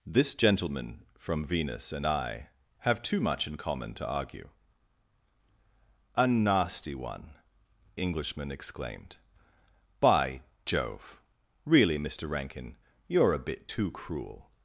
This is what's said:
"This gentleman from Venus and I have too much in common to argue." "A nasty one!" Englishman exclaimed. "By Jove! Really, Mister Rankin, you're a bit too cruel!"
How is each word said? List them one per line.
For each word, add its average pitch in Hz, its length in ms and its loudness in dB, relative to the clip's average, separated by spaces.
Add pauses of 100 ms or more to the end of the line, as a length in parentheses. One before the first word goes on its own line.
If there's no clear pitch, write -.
"This 95 280 4
gentleman 71 680 2 (120)
from 78 300 -4
Venus 73 480 -2
and 73 140 -4
I 62 420 -4 (300)
have 120 240 0
too 202 180 0
much 82 260 0
in 76 80 -8
common 64 380 -6
to 58 140 -8
argue." 69 420 -6 (1700)
"A 127 100 4
nasty 98 720 2
one!" 62 400 -10 (640)
Englishman 78 500 -2
exclaimed. 60 680 -8 (840)
"By 69 440 4 (220)
Jove! 58 560 -4 (440)
Really, 110 320 6
Mister 73 320 -4
Rankin, 67 480 -6 (320)
you're 143 240 4
a 69 60 0
bit - 300 -6
too 101 240 -2
cruel!" 53 600 -10 (140)